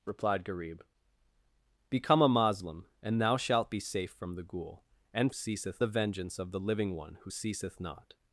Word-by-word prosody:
Replied 100 Hz, -4 st, 0 dB
Gharib, 85 Hz, -4 st, -8 dB, 1.1 s
"Become 155 Hz, +4 st, +5 dB
a 145 Hz, -, +9 dB
Moslem, 95 Hz, -8 st, +2 dB, 0.2 s
and 115 Hz, +1 st, +1 dB
thou 110 Hz, +4 st, +5 dB
shalt 120 Hz, -3 st, +2 dB
be 105 Hz, -, -3 dB
safe 95 Hz, -2 st, -4 dB
from 90 Hz, 0 st, -9 dB
the 90 Hz, -, -8 dB
Ghul 90 Hz, -1 st, -10 dB, 0.3 s
and 125 Hz, +4 st, +3 dB
ceaseth 105 Hz, -2 st, -5 dB
the 120 Hz, -, +4 dB
vengeance 105 Hz, -6 st, -2 dB
of 90 Hz, -1 st, -6 dB
the 95 Hz, -, -3 dB
Living 105 Hz, -1 st, 0 dB
One 80 Hz, -1 st, -11 dB
who 95 Hz, -, -12 dB
ceaseth 105 Hz, +1 st, -5 dB
not." -, -, -10 dB
105 Hz, 175 wpm, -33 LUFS, 90-115 Hz, 1.1 s, a